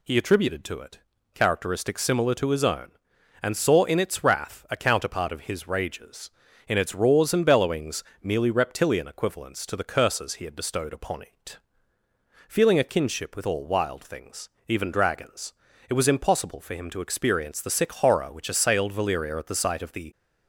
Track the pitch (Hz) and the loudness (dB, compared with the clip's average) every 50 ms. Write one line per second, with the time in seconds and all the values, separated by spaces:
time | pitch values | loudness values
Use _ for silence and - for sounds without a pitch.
0 | _ - 127 120 - - 190 208 190 - 82 73 - - 85 65 65 - - _ | _ 0 0 0 4 4 4 4 4 -2 -4 -6 -10 -10 -10 -10 -10 -16 -20 _
1 | _ _ _ _ _ _ _ - 113 92 85 - - 90 90 87 - - 101 - | _ _ _ _ _ _ _ 2 2 2 2 0 -2 -4 -4 -2 -4 -6 -6 -4
2 | - - 131 120 117 123 123 - 139 139 139 139 139 120 82 67 62 - _ _ | -2 0 0 2 2 0 0 0 0 -2 0 2 2 0 0 -2 -8 -18 _ _
3 | _ _ _ _ _ _ _ - - 104 107 - - - 147 170 185 - 160 175 | _ _ _ _ _ _ _ -6 -6 -4 -4 0 4 6 6 6 6 4 0 0
4 | 190 - - - - 131 101 71 73 - - - - - - - - 127 120 101 | 0 -2 -4 0 2 2 2 2 -2 -12 -14 -20 -10 -10 -10 -2 2 2 2 2
5 | - 98 - 95 90 82 82 78 - - 101 87 - - 92 95 92 85 - - | 0 -2 -4 -2 -4 -4 -4 -8 -8 -8 -8 -8 -6 -4 -2 -2 -2 -4 -6 -12
6 | 92 - - - - - _ _ _ _ _ _ _ - 110 101 92 - - 92 | -18 -18 -18 -18 -18 -18 _ _ _ _ _ _ _ -2 0 0 0 0 0 2
7 | 110 123 139 151 160 143 - 180 170 151 139 117 95 85 82 78 78 78 76 - | 4 6 6 6 4 4 2 2 6 6 6 6 6 2 0 -4 -6 -8 -10 -10
8 | - - _ _ - 95 104 117 117 120 107 120 123 - - - 170 165 117 90 | -12 -12 _ _ -4 -2 0 2 2 2 2 2 0 0 0 0 2 2 2 0
9 | 73 71 - - - 101 - - 67 65 - - - - - 95 95 - - 139 | -2 -6 -6 -4 -4 -4 -4 -6 -16 -14 -12 -14 -10 -8 -8 -8 -8 -2 0 2
10 | 123 101 - - 69 - - - 87 78 73 - - - - 87 80 76 - - | 2 2 0 -2 -8 -10 -10 -10 -10 -12 -10 -8 -8 -6 -4 -6 -6 -6 -10 -12
11 | - - 90 - - - _ _ _ - - - _ _ _ _ _ _ _ _ | -10 -10 -10 -10 -10 -20 _ _ _ -20 -20 -20 _ _ _ _ _ _ _ _
12 | _ _ _ _ _ _ _ - - _ - 202 220 220 190 151 127 _ - 175 | _ _ _ _ _ _ _ -20 -20 _ 2 4 6 6 6 4 2 _ 0 0
13 | 151 113 - - - - - - - 104 85 73 69 78 95 92 82 71 65 - | 0 0 -2 -6 -8 -8 -10 -6 -4 -2 -2 -2 -2 0 0 0 0 0 -4 -14
14 | - - 69 65 64 - - - - _ _ _ _ - 117 104 98 90 85 101 | -14 -14 -16 -16 -16 -16 -18 -18 -18 _ _ _ _ -2 0 0 0 0 2 2
15 | 98 87 78 - - - _ - - - _ _ _ _ _ _ - _ 127 131 | 2 2 0 -2 -12 -18 _ -14 -14 -14 _ _ _ _ _ _ -8 _ 0 2
16 | 131 139 139 135 - - 185 - - 87 - 71 - - 90 85 90 87 - 98 | 4 4 2 2 2 2 0 2 0 -8 -12 -16 -12 -10 -10 -10 -8 -8 -8 -8
17 | 87 - - - - 123 98 82 76 73 73 - - 98 - - 170 - - - | -6 -6 -6 -2 0 0 0 0 -2 -6 -10 -10 -6 -4 -2 -2 -2 -2 -2 2
18 | - 131 107 80 67 69 69 80 - - 95 - - 120 110 98 98 101 101 107 | 4 4 4 4 0 -6 -12 -12 -10 -4 -2 0 2 2 2 2 2 0 -2 -2
19 | 104 101 95 85 78 76 78 80 78 - 98 - - 92 85 80 90 85 - 95 | 0 0 0 0 -2 -4 -6 -6 -6 -6 -4 -2 0 -2 -2 -2 -6 -10 -10 -12
20 | 82 78 - _ _ _ _ _ _ | -12 -12 -18 _ _ _ _ _ _